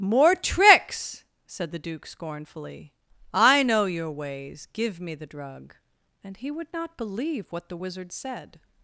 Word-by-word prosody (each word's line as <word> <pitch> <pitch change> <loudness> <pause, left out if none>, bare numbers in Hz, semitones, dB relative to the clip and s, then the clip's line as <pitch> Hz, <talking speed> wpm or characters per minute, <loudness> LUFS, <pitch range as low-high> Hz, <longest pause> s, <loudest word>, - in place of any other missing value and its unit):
"More 265 - +5
tricks!" 390 +2 +5 0.2
said 175 -5 -8
the 170 - -7
Duke 160 -1 -11
scornfully. 115 - -13 0.4
"I 280 +2 +6
know 220 -5 +2
your 165 -4 -5
ways. 145 -1 -11
Give 220 -5 -5
me 175 -2 -9
the 155 0 -14
drug." 135 - -15 0.5
And 195 -1 -15
he 265 +6 -9
would 330 +2 -10
not 330 0 -8
believe 235 +3 -6
what 170 0 -10
the 175 - -10
wizard 185 0 -10
said. 260 -1 -11
185 Hz, 155 wpm, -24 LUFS, -, 0.5 s, I